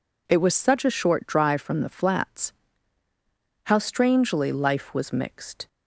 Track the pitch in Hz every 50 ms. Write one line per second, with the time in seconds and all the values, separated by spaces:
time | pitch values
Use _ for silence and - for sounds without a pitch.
0 | _ _ _ _ _ _ 175 165 170 185 - - - - 269 262 - 262 - -
1 | - 175 165 - - - - 156 151 147 147 143 - - 151 160 - - - -
2 | - 185 190 - - _ _ - - - _ _ _ _ _ _ _ _ _ _
3 | _ _ _ _ _ _ _ _ _ _ _ _ _ - 214 214 - - - -
4 | 247 254 254 262 254 - - 151 139 139 135 139 143 139 139 139 - - - 139
5 | - - 135 131 123 - _ - - - - _ - _ _ _ _